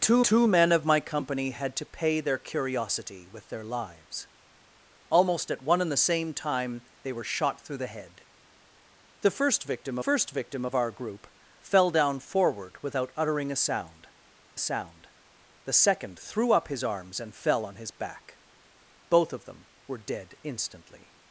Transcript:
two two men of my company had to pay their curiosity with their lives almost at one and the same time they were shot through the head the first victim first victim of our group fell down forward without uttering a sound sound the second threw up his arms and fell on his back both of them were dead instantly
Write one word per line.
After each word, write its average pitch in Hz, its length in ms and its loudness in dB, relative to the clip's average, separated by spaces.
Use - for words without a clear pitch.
two 247 240 6
two 233 240 6
men 175 240 6
of 160 140 4
my 151 160 6
company 135 500 -4
had 135 240 -4
to 147 100 -6
pay 156 360 -2
their 139 160 0
curiosity 120 880 -4
with 104 220 -16
their 110 160 -8
lives 107 640 -8
almost 175 400 4
at 139 100 -4
one 165 200 2
and 175 100 0
the 139 60 0
same 165 360 0
time 127 520 -4
they 135 80 -4
were 117 140 -8
shot - 420 -2
through 139 120 -8
the 120 120 -6
head 92 300 -16
the 202 120 4
first - 340 0
victim 123 340 -4
first 277 340 0
victim 127 340 -4
of 123 80 -2
our 123 180 2
group 104 360 -10
fell 185 300 4
down 143 300 2
forward 120 600 0
without 131 360 -2
uttering 151 340 0
a 135 60 -4
sound 95 500 -4
sound 90 480 -4
the 135 100 -4
second 131 460 2
threw 233 320 -2
up 185 160 4
his 131 160 -4
arms 95 380 -4
and 110 120 -10
fell 123 320 2
on 98 120 -10
his 110 160 -10
back - 480 -10
both 170 240 4
of 120 120 -10
them 90 240 -18
were 127 120 -8
dead 104 440 -8
instantly - 720 -10